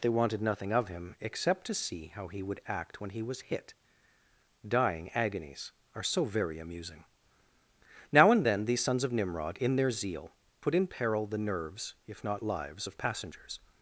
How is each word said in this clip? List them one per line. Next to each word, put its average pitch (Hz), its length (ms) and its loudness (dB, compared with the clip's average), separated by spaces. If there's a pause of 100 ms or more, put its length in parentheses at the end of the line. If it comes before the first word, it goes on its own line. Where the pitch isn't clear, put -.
They 120 80 4
wanted 113 320 2
nothing 104 320 0
of 117 160 2
him 87 300 -10
except - 480 -2
to 226 60 -4
see 82 340 -6
how 92 200 -10
he 95 160 -6
would 98 240 -4
act 92 320 -6
when 101 120 -8
he 110 100 -6
was 123 200 -6
hit, - 340 -8 (920)
dying 101 460 2
agonies 95 580 -4 (220)
are 110 100 -8
so - 200 0
very 95 340 -2
amusing! 82 480 -10 (1040)
Now 156 200 10
and 220 140 4
then 107 200 4
these 120 200 2
sons 127 200 2
of 127 80 -2
Nimrod 87 460 -2
in 127 180 2
their 135 160 4
zeal 87 400 -6 (300)
put 143 120 2
in 185 140 4
peril 110 380 0
the 104 120 -2
nerves, 95 580 -4 (120)
if - 160 -10
not 104 180 -2
lives, 87 460 -4
of 98 100 -10
passengers. - 600 -6 (240)